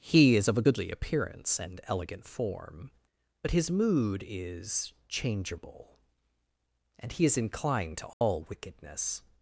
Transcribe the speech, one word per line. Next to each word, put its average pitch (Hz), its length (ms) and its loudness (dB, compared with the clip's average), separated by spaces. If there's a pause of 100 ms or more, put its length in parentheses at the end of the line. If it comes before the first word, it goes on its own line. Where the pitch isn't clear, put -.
He 139 320 8
is 101 120 4
of 107 100 4
a 120 60 2
goodly 113 320 4
appearance - 640 -4
and 90 240 -12
elegant 95 420 -6
form, 92 680 -8 (520)
but 151 80 -2
his 170 180 2
mood 160 540 2
is 90 720 -8 (140)
changeable, - 920 -6 (1000)
and 117 120 -10
he 170 140 2
is 143 100 2
inclined 110 640 -2
to - 80 -10
all 90 380 0
wickedness. - 800 -10 (180)